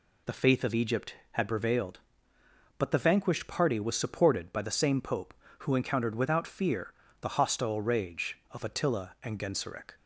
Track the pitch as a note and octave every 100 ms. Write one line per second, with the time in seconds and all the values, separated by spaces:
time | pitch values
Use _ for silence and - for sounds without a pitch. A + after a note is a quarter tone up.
0 | _ _ - - C3+ C3 A#2 A2+ A#2 A2+
1 | - - _ - G#2 A2 A2+ A#2+ F#2+ -
2 | _ _ _ _ _ _ _ _ - -
3 | E3+ G3 F#3+ E3 - - F3 A2 G#2+ -
4 | - - E3+ A2+ E2+ G#2+ G#2 - D3 C3+
5 | - G#2 F#2 - - - - C3 - C3
6 | A#2 A2 C3 D#3+ F3 - F#3 G#2 - _
7 | - _ A#2 - C3+ - A#2 G#2+ G#2 A#2+
8 | F2+ E2+ - - _ - A2 - D3 A2
9 | F#2 - A#2 G#2 G2 G2 - F#2 - -